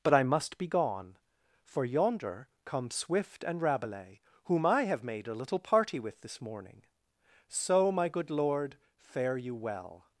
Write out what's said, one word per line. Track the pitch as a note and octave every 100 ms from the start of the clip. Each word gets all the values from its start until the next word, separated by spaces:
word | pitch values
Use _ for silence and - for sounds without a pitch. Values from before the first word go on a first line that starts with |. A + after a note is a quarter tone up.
But | D#3
I | C#3+
must | B2+ D3+ - -
be | F3+
gone, | F3+ C#3+ F#2+ F#2 F#2+ _ _ _ _
for | _ D#3
yonder | B2+ C#3 G#3 A#3 A2 F#2 C3 _
come | - C3+ B2
Swift | - - F#3 - -
and | - F3
Rabelais, | D#3+ C3+ A2+ G2 F#2+ F#2 _ _
whom | - E3+
I | D#3+ B3
have | A3+ C#3+
made | A#2+ A2 A2
a |
little | A2 C3 F#3
party | - A3 G#3+ C3+
with | G#2+ -
this | A2+ -
morning: | A2 G#2+ F#2+ G#2 _ _ _ _ _ _ _
so, | - - F#3 G3
my | F#3 E3+
good | F3 D#3
lord, | D3 D3 C#3+ C#3+ - _ _
fare | - C#3 B2+ B2+
you | B2
well." | A#2 A2 G2+ F2+ F2 _ _